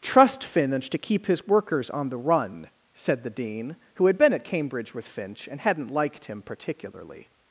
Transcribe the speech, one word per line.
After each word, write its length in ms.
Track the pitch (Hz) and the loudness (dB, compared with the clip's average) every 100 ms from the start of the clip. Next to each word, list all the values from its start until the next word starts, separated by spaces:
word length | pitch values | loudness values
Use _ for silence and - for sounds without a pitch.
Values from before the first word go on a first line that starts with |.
"Trust 420 | - 254 269 - | 6 8 8 4
Finch 460 | - 175 139 135 - | -2 0 2 -2 -4
to 80 | 160 | -8
keep 280 | - 208 | -2 -2
his 220 | 202 175 - | 0 -2 4
workers 420 | 208 202 147 120 | 2 2 -4 -2
on 200 | 143 135 | -4 -4
the 80 | 120 | -4
run," 520 | 135 165 104 85 76 _ _ | 2 2 2 -10 -16 _ _
said 300 | - - 131 | -6 -2 -2
the 60 | 120 | -4
Dean, 460 | 110 113 110 120 165 _ | -6 -6 -6 -8 -12 _
who 100 | - | 2
had 120 | 185 190 | 4 6
been 160 | 294 | 4
at 100 | 170 | 4
Cambridge 500 | - 180 143 127 110 | -2 -4 -2 -6 -8
with 140 | 120 - | -12 -10
Finch, 400 | - 98 104 - | -10 -10 -12 -14
and 140 | 143 | -2
hadn't 300 | 220 160 117 | -2 -2 -4
liked 340 | 143 151 - | -2 -2 -6
him 160 | - 104 | -12 -12
particularly. 880 | - 110 - - 73 92 82 69 - _ _ | -12 -10 -8 -10 -12 -16 -16 -18 -20 _ _